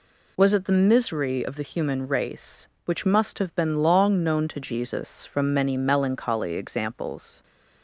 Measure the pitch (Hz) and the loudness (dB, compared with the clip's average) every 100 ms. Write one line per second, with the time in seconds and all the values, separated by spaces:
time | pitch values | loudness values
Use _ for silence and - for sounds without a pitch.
0 | _ _ _ - 196 202 185 185 196 240 | _ _ _ 2 4 4 2 4 6 4
1 | 233 156 135 131 - 143 139 170 151 131 | 2 -2 -2 -2 -2 -6 -6 -2 -2 -2
2 | 131 135 107 - - - - _ - 175 | 0 -2 -2 -8 -14 -16 -18 _ -6 -2
3 | 185 208 214 - 185 - 160 151 156 180 | 2 2 0 -4 -4 0 0 2 4 4
4 | 202 190 165 156 156 151 139 117 123 113 | 4 2 2 0 -2 -6 -6 -4 -4 -6
5 | - - - 143 139 143 139 131 135 143 | -8 -14 -6 -2 0 2 0 0 0 2
6 | 135 131 - 113 92 85 - 117 110 - | 0 -4 -2 -2 -2 -6 -6 -4 -6 -6
7 | - 69 - - _ _ _ _ | -8 -8 -14 -20 _ _ _ _